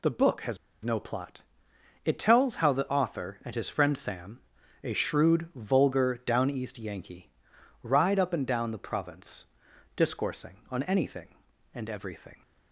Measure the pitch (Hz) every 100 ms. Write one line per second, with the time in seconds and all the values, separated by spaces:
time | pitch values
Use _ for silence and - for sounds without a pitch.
0 | 156 123 262 - - 101 _ _ 113 113
1 | - 98 90 - _ _ _ _ _ _
2 | - 151 - 233 269 - 160 131 - 143
3 | 131 - 90 98 123 113 101 - 143 143
4 | - 90 90 120 _ _ _ _ 135 107
5 | - 147 160 165 165 127 104 135 139 135
6 | 127 120 - 120 131 139 123 - 107 101
7 | - 90 - _ _ - - _ 113 135
8 | 180 196 185 160 127 120 117 110 - 107
9 | 87 85 - - - _ _ - _ -
10 | 160 - 101 - 87 95 - 127 - 196
11 | 127 92 80 _ _ _ _ 127 110 104
12 | 95 85 - - _ _ _